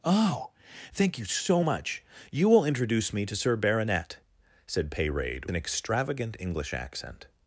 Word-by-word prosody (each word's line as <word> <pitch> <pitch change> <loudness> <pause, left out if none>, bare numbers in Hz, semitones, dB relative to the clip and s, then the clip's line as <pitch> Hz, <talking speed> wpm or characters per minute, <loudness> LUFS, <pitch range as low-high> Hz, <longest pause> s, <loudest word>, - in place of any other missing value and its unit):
"Oh! 205 - +2 0.4
Thank 190 -8 +1
you 115 - -7
so 175 - +3
much, 165 -3 -1 0.3
you 175 +10 +3
will 225 -5 +9
introduce 115 -8 +1
me 100 -1 -2
to 105 - -5
Sir 120 +4 +2
Baronet?" 105 -4 0 0.5
said 75 - -2
Peyrade 75 -2 -3
an - - -2
extravagant 120 -1 -2
English 80 -6 -5
accent. 60 -1 -8
115 Hz, 145 wpm, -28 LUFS, 100-160 Hz, 0.5 s, will